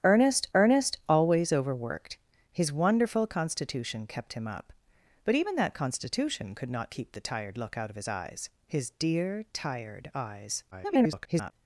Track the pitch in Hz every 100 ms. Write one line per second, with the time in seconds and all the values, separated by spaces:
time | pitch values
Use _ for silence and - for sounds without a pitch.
0 | 180 214 269 262 - 185 214 277 269 -
1 | - 156 165 170 170 147 135 127 117 -
2 | - - _ _ _ - 160 143 180 226
3 | 233 226 220 180 160 - 147 131 117 113
4 | 110 - - 123 110 101 - - _ _
5 | _ _ - 269 403 359 202 - 135 -
6 | 120 - 294 - 98 98 123 123 - -
7 | 120 104 - 117 104 110 110 - 110 104
8 | 107 98 85 - - _ _ 151 123 _
9 | 160 165 185 208 214 - 151 123 107 101
10 | - 143 113 104 104 - _ - 403 330
11 | 220 - - 170 98 _